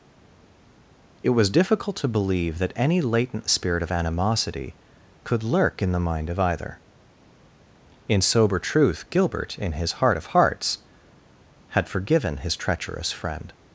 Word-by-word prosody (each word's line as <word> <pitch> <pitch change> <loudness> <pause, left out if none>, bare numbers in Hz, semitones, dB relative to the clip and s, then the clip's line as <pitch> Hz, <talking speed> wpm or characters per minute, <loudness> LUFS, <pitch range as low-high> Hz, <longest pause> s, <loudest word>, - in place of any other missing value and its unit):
It - - +3
was 115 -5 +4
difficult 195 - +2
to 140 - -1
believe 95 -7 -1
that 90 -1 -2
any 160 +9 +2
latent 115 -3 -1
spirit 85 -2 +2
of 85 - -6
animosity 85 - -1 0.5
could 115 -2 -2
lurk 150 - +1
in 95 -2 +1
the 90 - 0
mind 80 -2 -3
of 85 +3 -5
either. 90 -6 -2 1.3
In 100 -3 +3
sober 100 -1 +4
truth, 145 - +2
Gilbert, 185 0 -1
in 95 -6 -4
his 85 +3 -2
heart - - +3
of - - -8
hearts, - - +3 0.9
had - - 0
forgiven 95 - 0
his - - -2
treacherous - - -3
friend. - - -8
95 Hz, 140 wpm, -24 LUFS, 85-120 Hz, 1.3 s, was